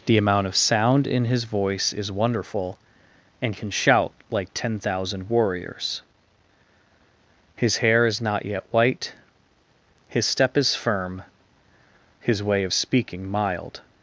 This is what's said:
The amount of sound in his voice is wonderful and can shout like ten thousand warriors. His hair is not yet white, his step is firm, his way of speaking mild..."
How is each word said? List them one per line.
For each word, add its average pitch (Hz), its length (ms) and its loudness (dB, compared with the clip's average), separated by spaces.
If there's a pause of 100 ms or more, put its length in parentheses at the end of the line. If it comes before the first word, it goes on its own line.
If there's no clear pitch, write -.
The 113 100 6
amount 101 300 4
of 92 80 -6
sound 120 500 2
in 123 200 0
his 117 180 0
voice 98 520 -2
is 101 160 -6
wonderful 98 680 -4 (600)
and 113 140 -2
can 104 180 -8
shout 113 420 4 (200)
like 101 220 -2
ten 110 260 -4
thousand 95 500 -4
warriors. 101 720 -2 (1500)
His 113 220 2
hair 117 280 4
is 107 140 0
not 107 260 -2
yet 98 260 -4
white, 120 420 2 (960)
his 113 160 0
step - 320 0
is 135 160 2
firm, 92 480 -2 (1000)
his 104 220 0
way 101 220 2
of 90 100 -2
speaking 95 580 -2
mild..." 92 520 -4 (200)